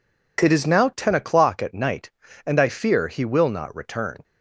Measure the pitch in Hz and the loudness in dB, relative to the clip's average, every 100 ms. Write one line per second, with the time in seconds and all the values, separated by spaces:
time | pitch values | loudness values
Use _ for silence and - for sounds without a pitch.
0 | _ _ _ - 165 156 143 175 262 - | _ _ _ 0 2 2 2 2 2 0
1 | - 170 - 165 147 98 - 95 131 90 | -2 -2 2 4 4 2 -8 -4 -4 -4
2 | - _ _ - - 147 135 - 226 139 | -12 _ _ -14 -2 2 2 0 0 0
3 | 82 - 117 135 156 98 73 80 - 117 | 0 -4 -2 0 0 -2 -10 -12 -10 -8
4 | 104 62 - _ | -8 -10 -20 _